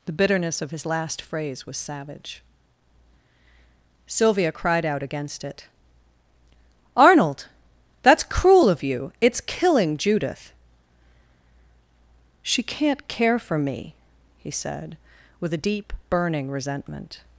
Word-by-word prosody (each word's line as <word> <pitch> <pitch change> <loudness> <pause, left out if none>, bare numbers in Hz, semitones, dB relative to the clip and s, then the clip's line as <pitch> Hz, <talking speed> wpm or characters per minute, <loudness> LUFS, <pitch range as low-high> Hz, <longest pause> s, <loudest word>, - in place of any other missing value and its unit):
The - - -7
bitterness 175 -2 0
of 155 - -8
his 160 -3 -8
last 160 -1 -4
phrase 150 -5 -8
was 130 - -10
savage. 145 - -10 1.6
Sylvia 200 -7 +2
cried 170 +1 -1
out 145 -3 -3
against 145 0 -8
it. 140 0 -13 1.3
"Arnold! - - +7 0.6
That's 270 +5 +8
cruel 370 -6 +6
of 165 -7 -1
you! 135 0 -5
It's 240 +2 +4
killing 245 - +1
Judith!" 205 - -2 1.9
"She 250 - 0
can't 295 +3 -2
care 235 +1 +1
for 165 -8 -4
me," 135 -5 -6 0.4
he - - -12
said, - - -7 0.4
with 170 -1 -5
a - - -1
deep, 205 +5 -5 0.2
burning 165 -6 -2
resentment. 140 - -9
160 Hz, 115 wpm, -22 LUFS, 140-205 Hz, 1.9 s, That's